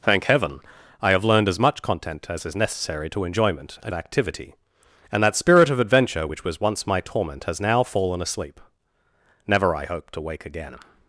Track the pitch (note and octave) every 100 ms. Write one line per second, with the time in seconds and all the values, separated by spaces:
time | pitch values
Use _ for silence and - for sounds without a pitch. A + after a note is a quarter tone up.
0 | - G2+ - C#3 E2 C2+ - - - _
1 | G2 F#2+ A2 A2 G2+ F2+ C3 - - F2+
2 | - D#2 - E2+ E2 F#2+ A2 - - D#2
3 | D#2 G#2 F2 F#2 G#2+ D2+ D2 - - F2
4 | - - F#2+ - C2+ _ _ _ _ _
5 | _ G#2+ G#2+ - - F3 D#3 C3 G#2+ B2+
6 | B2 E2 D#2 D#2 F2+ D#2+ G#2 G#2 - F#2
7 | - A2+ E2 C#2 - E2 G#2 A#2+ B2+ G2
8 | F#2 F2+ E2+ - D#2 - - _ _ _
9 | _ _ _ _ - G2+ F#2+ D2+ D2 E2+
10 | _ - D#2 D#2 D#2+ D2+ C#2+ B1+ - _